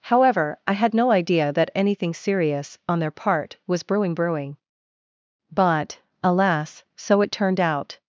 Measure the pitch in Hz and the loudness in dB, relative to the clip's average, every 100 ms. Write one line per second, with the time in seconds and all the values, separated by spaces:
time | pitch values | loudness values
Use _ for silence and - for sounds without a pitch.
0 | - 240 262 208 151 - - 196 226 220 | 2 4 4 2 -2 -4 -4 0 0 2
1 | 247 202 175 170 147 151 160 - 202 202 | 2 2 2 0 2 0 -2 0 0 0
2 | 170 165 - 196 156 143 143 - - 170 | -4 -4 -4 0 0 -2 -8 -12 -4 -2
3 | 156 - 214 165 117 - - 175 - 202 | -2 -4 -2 -2 -4 -14 -4 -4 -2 -2
4 | 190 165 170 160 139 143 _ _ _ _ | -2 -2 -2 -2 -6 -14 _ _ _ _
5 | _ _ _ _ _ - 180 160 - - | _ _ _ _ _ 0 2 2 -2 -12
6 | _ _ 185 180 196 156 156 - _ - | _ _ 0 2 2 0 -4 -12 _ -20
7 | - 202 202 - 196 185 170 147 143 - | 0 2 2 0 -2 0 0 -2 -6 -16
8 | _ | _